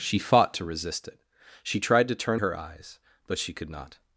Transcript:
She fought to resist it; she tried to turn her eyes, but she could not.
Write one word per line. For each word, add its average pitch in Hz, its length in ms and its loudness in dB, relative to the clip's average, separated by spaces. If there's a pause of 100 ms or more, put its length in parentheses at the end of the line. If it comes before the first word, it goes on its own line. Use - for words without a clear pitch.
She - 180 -2
fought - 360 4
to 92 100 -6
resist 82 420 -8
it; - 120 -20 (440)
she - 160 -2
tried 120 280 6
to 123 80 -2
turn 113 260 0
her 98 220 0
eyes, 80 420 -16 (280)
but 90 120 -2
she - 140 -8
could 80 160 -10
not. 71 280 -12 (200)